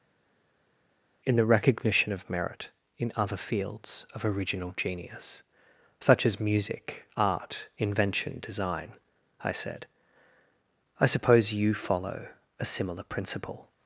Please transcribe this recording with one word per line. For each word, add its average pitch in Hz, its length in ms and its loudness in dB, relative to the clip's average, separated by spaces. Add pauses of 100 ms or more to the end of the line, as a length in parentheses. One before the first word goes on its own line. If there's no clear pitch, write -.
(1300)
"In 123 120 4
the 113 80 4
recognition 110 680 4
of - 180 -6
merit 87 400 -4 (300)
in 117 160 -4
other 101 220 0
fields - 760 -4
of 117 120 -6
original 95 500 -2
genius, - 640 -6 (600)
such - 240 6
as 104 140 2
music, - 680 -2 (100)
art, - 520 -2 (100)
invention, 101 640 0
design," 90 540 -4 (460)
I 98 120 -2
said, - 340 -6 (1120)
"I 147 80 6
suppose 120 460 6
you 104 220 2
follow - 560 -4 (280)
a - 60 -4
similar 90 400 0
principle." - 640 -4 (180)